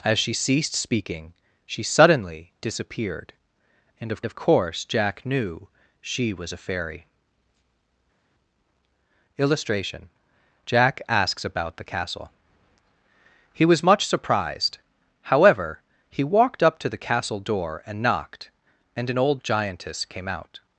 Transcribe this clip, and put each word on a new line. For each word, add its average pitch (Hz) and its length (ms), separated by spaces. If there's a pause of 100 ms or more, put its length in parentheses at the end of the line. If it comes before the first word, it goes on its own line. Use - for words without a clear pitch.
As 110 140
she - 160
ceased 135 400
speaking 87 600 (320)
she - 180
suddenly 101 760
disappeared, 107 760 (680)
and 113 100
of 107 140
of - 120
course 104 500
Jack 104 400
knew 98 420 (320)
she 117 340
was 85 200
a 87 40
fairy. 82 520 (2250)
Illustration: 139 720 (560)
JACK 123 440
ASKS 101 340
ABOUT 85 320
THE - 80
CASTLE. - 480 (1200)
He 156 120
was 165 180
much 190 220
surprised; - 720 (460)
however, 131 580 (280)
he 139 140
walked 208 400
up 160 160
to 127 100
the 110 80
castle 117 440
door 90 440
and 104 160
knocked, 98 480 (460)
and 120 140
an 123 80
old 135 260
giantess 101 600
came 92 240
out. - 320 (160)